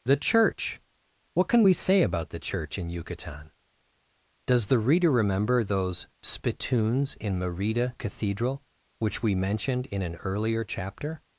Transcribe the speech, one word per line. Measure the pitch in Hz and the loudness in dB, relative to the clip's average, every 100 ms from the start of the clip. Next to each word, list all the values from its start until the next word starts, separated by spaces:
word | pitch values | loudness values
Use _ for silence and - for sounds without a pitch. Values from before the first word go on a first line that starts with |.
The | - 143 | 2 0
Church! | - 226 208 - - - _ _ _ _ _ | 2 4 2 0 -8 -8 _ _ _ _ _
What | - 185 | -2 2
can | 240 | 6
we | 202 | 6
say | 180 - 196 | 4 4 4
about | 113 85 82 | 2 0 -4
the | 85 | -6
Church | - 92 78 - | -4 -4 -4 -6
in | 85 | -4
Yucatan? | 87 80 - - 73 76 _ _ _ _ _ _ _ _ _ - | -6 -6 -6 -6 -8 -14 _ _ _ _ _ _ _ _ _ 0
Does | 123 107 | 0 4
the | 123 | 2
reader | 110 170 170 | 4 4 4
remember | 123 104 95 104 123 | 4 2 2 2 0
those | 104 98 92 90 - _ | 2 0 0 -4 -8 _
spittoons | - - 120 - - 120 110 127 139 - | -6 -2 -4 -2 0 2 2 0 -2 -4
in | 107 92 | -4 -2
Merida | 90 87 104 113 123 - | -2 -2 -2 0 -2 -4
Cathedral | 101 - 101 104 120 135 _ _ _ _ | -8 -4 -4 0 -2 -4 _ _ _ _
which | 110 - | -4 0
we | 110 95 | 0 0
mentioned | 92 107 - 127 123 | 0 -2 -2 -4 -4
in | 98 | -4
an | 90 87 | -4 -4
earlier | 95 98 110 113 | -4 -2 -2 -2
chapter? | 110 - 95 - 147 160 _ | -4 -6 -8 -6 -8 -8 _